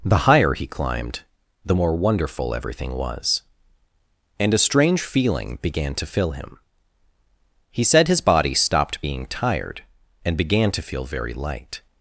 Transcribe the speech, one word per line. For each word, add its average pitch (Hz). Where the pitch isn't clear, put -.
The 98
higher 127
he -
climbed, 60
the 90
more 85
wonderful 85
everything 64
was, 64
and 104
a 110
strange 165
feeling 67
began 73
to -
fill 90
him. -
He -
said 160
his 180
body 76
stopped -
being 67
tired 78
and 85
began 98
to -
feel 65
very 60
light. 67